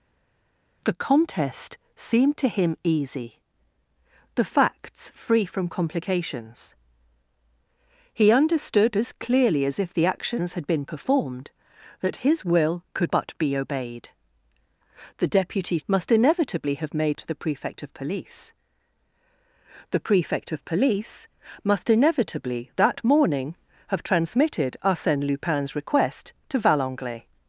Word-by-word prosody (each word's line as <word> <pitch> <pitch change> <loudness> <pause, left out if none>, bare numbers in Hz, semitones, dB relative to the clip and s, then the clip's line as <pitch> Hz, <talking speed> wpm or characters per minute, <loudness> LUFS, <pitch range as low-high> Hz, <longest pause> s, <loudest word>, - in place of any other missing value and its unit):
The - - +2
contest 300 +5 0 0.2
seemed 260 +5 +2
to 260 - +2
him 175 -6 0
easy, 140 -7 -2 0.9
the - - +3
facts - - 0
free 230 -2 +2
from 180 -1 -4
complications. 165 - -4 1.4
He 215 0 +6
understood 245 -7 +3
as 230 +4 +1
clearly 240 - +2
as 140 +4 -1
if 195 -2 -2
the 165 -1 +3
actions 185 0 -1
had 170 -5 -6
been 160 -4 0
performed 145 - -2 0.5
that 185 +7 -2
his 315 +2 +3
will 170 0 +2
could 175 - -1
but - - -2
be 140 -4 0
obeyed. 130 -4 -5 1.1
The - - +1
deputy 190 -3 0
must 195 +1 +1
inevitably 225 - +3
have 155 0 -7
made 155 -1 0
to - - -11
the 160 - -3
Prefect 150 -2 -5
of - - -11
Police. - - -6 1.4
The - - +1
Prefect 190 -6 0
of 155 -3 -5
Police 205 +4 -1 0.4
must 205 +1 +1
inevitably 220 - +2
that 190 - +3
morning 170 - +3 0.3
have 195 - -2
transmitted 170 - +1
Arsène 155 -6 +1
Lupin's 140 0 -1
request 150 - 0 0.2
to 270 -4 0
Valenglay. 130 - 0
175 Hz, 120 wpm, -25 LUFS, 145-225 Hz, 1.4 s, He